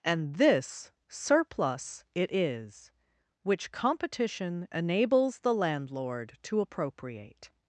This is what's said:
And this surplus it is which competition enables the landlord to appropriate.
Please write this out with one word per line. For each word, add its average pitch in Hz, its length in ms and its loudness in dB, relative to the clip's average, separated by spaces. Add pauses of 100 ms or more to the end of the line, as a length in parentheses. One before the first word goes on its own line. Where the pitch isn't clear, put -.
And 160 320 0
this 196 560 4 (160)
surplus - 960 0 (100)
it 175 180 -2
is 123 600 -4 (500)
which - 300 -2
competition 208 1000 -2
enables 226 680 2
the 240 140 0
landlord 135 880 -4
to 214 160 0
appropriate. 127 920 -8 (180)